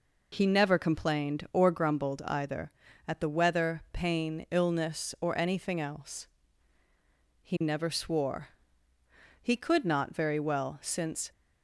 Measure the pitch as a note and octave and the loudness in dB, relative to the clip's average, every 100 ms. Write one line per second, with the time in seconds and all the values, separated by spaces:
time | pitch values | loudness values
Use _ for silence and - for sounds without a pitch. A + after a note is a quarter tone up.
0 | _ _ _ - G3 G3 G3+ F3+ E3+ D#3 | _ _ _ 0 4 6 6 4 4 0
1 | D#3+ D3+ C#3+ D3 - - F#3 D#3+ D#3+ D3+ | 0 0 0 -4 -2 4 4 4 0 0
2 | C#3 C#3 - C#3+ C#3+ C3+ D#3+ _ - - | -2 -4 -4 -4 -4 -6 -8 _ -20 -14
3 | - D#3+ D#3 D3+ F3 E3+ E3 E3 - - | -8 -4 -2 2 4 4 0 -2 -8 -4
4 | F3 E3 D#3+ D#3+ - F3 F3 E3+ D#3+ D#3 | 0 0 -2 -6 -2 0 2 0 -2 -4
5 | - - E3+ - E3+ F#3 - F3 C#3+ D3 | -10 -4 -2 0 0 -2 -2 -4 -4 -8
6 | - - - _ _ _ _ _ _ _ | -14 -14 -16 _ _ _ _ _ _ _
7 | _ _ _ _ _ F3+ D#3 D3+ E3 - | _ _ _ _ _ 0 0 0 -2 -4
8 | - D#3+ C#3 - C#3+ _ _ _ _ _ | -2 0 0 -4 -10 _ _ _ _ _
9 | _ - - _ - A#3+ - E4 G3+ D3 | _ -20 -20 _ 0 0 4 2 4 2
10 | C3+ - D#3 D3+ D3+ C#3 C3+ C#3+ - - | 0 -2 0 0 0 -2 -2 -6 -6 -4
11 | D#3+ - - _ _ _ | -4 -6 -10 _ _ _